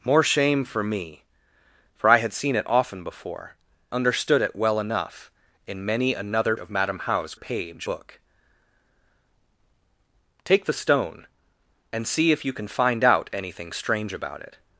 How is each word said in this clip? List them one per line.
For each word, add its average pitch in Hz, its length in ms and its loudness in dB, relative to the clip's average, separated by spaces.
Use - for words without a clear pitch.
More 147 200 6
shame 143 420 2
for 110 180 -4
me, 95 420 -6
for - 140 2
I 117 80 10
had 113 160 -2
seen 139 220 -2
it 110 120 0
often 110 360 2
before, 85 520 -12
understood 123 520 2
it - 140 -2
well 107 240 2
enough, 104 500 -4
in 98 200 -8
many 120 280 0
another 110 420 0
of - 140 -12
Madam 95 300 0
How's 90 340 -2
page 85 520 -8
book. - 360 -8
Take 196 220 4
the 139 80 0
stone, 120 540 0
and 113 160 -4
see 165 240 2
if 147 120 0
you 135 80 -2
can 107 160 -8
find 123 360 0
out 110 280 4
anything 90 400 -8
strange 107 420 -2
about 73 280 -8
it. - 160 -18